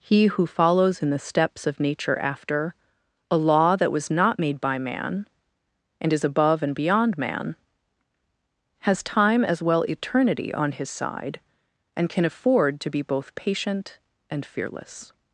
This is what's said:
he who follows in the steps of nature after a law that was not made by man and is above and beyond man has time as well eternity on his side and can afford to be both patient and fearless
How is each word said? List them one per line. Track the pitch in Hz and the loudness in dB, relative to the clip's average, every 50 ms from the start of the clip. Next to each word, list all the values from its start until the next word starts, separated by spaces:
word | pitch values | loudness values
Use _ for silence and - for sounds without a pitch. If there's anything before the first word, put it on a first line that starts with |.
| _ | _
he | - 214 208 214 | 4 4 6 6
who | 202 - - 175 | 4 4 2 -2
follows | 156 - - 170 165 175 185 185 190 180 - 160 | 0 2 2 4 4 6 4 4 2 2 0 -2
in | 147 | -2
the | 143 139 | -2 -2
steps | - - - 180 160 - _ - - | -6 -2 0 2 2 2 _ -4 -4
of | 156 143 - | -4 -2 0
nature | 147 143 147 - - - 143 | -2 -2 -2 -4 -2 -4 -2
after | - - 139 143 - - - 151 147 151 175 - _ _ _ _ _ _ _ _ _ _ _ | -2 -2 -6 -6 -6 -8 -4 -4 -2 -4 -4 -8 _ _ _ _ _ _ _ _ _ _ _
a | 175 | 0
law | 160 156 160 151 156 160 170 190 | 2 4 4 4 6 6 4 4
that | 190 185 - | 2 2 0
was | - 151 147 - | 0 -2 -2 -2
not | 160 160 185 220 233 | 0 2 2 2 2
made | - 165 147 143 139 | 0 -2 -2 -2 -2
by | - 135 135 | -4 -4 -4
man | 131 131 127 - - - - 180 196 208 _ _ _ _ _ _ _ _ _ _ _ _ _ _ _ | -4 -6 -6 -6 -6 -6 -6 -6 -6 -8 _ _ _ _ _ _ _ _ _ _ _ _ _ _ _
and | - 160 156 | 0 0 0
is | 151 156 | 0 0
above | 147 139 156 151 156 160 156 156 | 0 2 2 4 4 2 2 0
and | 143 139 | -4 -2
beyond | 143 147 165 196 220 233 233 185 | -2 0 0 2 2 2 0 -2
man | 147 131 - 78 - - - 165 _ _ _ _ _ _ _ _ _ _ _ _ _ _ _ _ _ _ _ _ _ _ _ _ _ | -2 -4 -6 -6 -6 -6 -8 -10 _ _ _ _ _ _ _ _ _ _ _ _ _ _ _ _ _ _ _ _ _ _ _ _ _
has | - 202 190 - - | 0 0 0 0 -2
time | - - 220 208 208 226 240 240 | -2 0 2 4 4 4 2 2
as | - 170 160 | 0 -2 0
well | 170 170 165 165 165 | 0 2 2 2 0
eternity | - 156 _ - - - 254 269 220 151 - - - - | -2 -4 _ -8 -2 2 2 2 2 0 -2 -4 -6 -4
on | - 151 143 | -2 -2 -4
his | 135 - 139 - | -4 -6 -10 -10
side | - - 135 - - - - 135 151 - _ _ _ _ _ _ _ _ _ _ _ | -8 -8 -8 -8 -6 -8 -10 -10 -12 -12 _ _ _ _ _ _ _ _ _ _ _
and | - 170 | -4 -4
can | 165 - 190 170 | -2 0 0 -2
afford | 160 - - - 254 262 226 151 143 143 147 | -2 -2 0 0 2 4 4 4 2 0 -2
to | - 151 | -8 -4
be | 147 147 | -4 -4
both | 143 - 139 135 139 - _ | -2 -2 -4 -4 -4 -6 _
patient | - - 202 196 - - 202 196 196 196 - - _ _ _ _ _ _ _ | -6 -4 -4 -4 -2 -4 -4 -4 -4 -6 -10 -18 _ _ _ _ _ _ _
and | 156 147 - | -8 -8 -8
fearless | - _ - - - - - - - - - - - _ _ _ _ | -8 _ -8 -8 -6 -8 -12 -16 -16 -20 -20 -20 -20 _ _ _ _